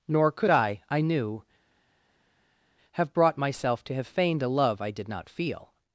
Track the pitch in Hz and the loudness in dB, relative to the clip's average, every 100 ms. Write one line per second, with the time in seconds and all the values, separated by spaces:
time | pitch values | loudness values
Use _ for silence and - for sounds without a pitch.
0 | - 156 156 - 208 151 107 104 _ 147 | 0 2 2 2 2 4 2 -4 _ 0
1 | 160 160 107 110 _ _ _ _ _ _ | 0 0 -2 -6 _ _ _ _ _ _
2 | _ _ _ _ _ _ _ _ _ - | _ _ _ _ _ _ _ _ _ -4
3 | 160 - 165 151 139 135 127 120 - 131 | -2 4 2 2 -4 -2 -2 -2 -4 -8
4 | 123 - 175 160 127 135 131 104 104 104 | -4 0 0 0 0 2 2 0 -6 -6
5 | 101 98 - - 107 92 - _ _ | -8 -10 -10 -8 -6 -8 -14 _ _